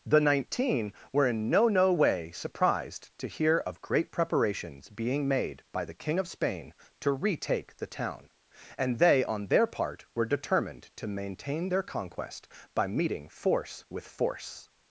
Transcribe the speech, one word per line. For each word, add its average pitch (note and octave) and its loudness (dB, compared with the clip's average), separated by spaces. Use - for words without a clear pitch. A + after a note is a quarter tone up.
The D3 6
Nineteen C#3+ 0
were C#3 4
in A2+ 0
no G#3 4
no F#3+ 4
way G2+ 2
surprised - -2
to - -6
hear D#3+ 2
of - -6
great D3 0
preparations G#2 0
being B2 -2
made A2 -2
by F#2 -4
the E2+ -12
King D#3 -2
of F#3 -2
Spain G2+ -4
to C#3+ 2
retake C#3 -2
the - -4
town, - -8
and C3 0
they C#3+ 6
on G#2 -2
their F3 4
part D2+ -6
were A#2 2
determined A#2 -2
to - -10
maintain G#2 -4
their F#3 -2
conquest - -8
by G#2 0
meeting G2+ -2
force - -2
with F2 -8
force. - -4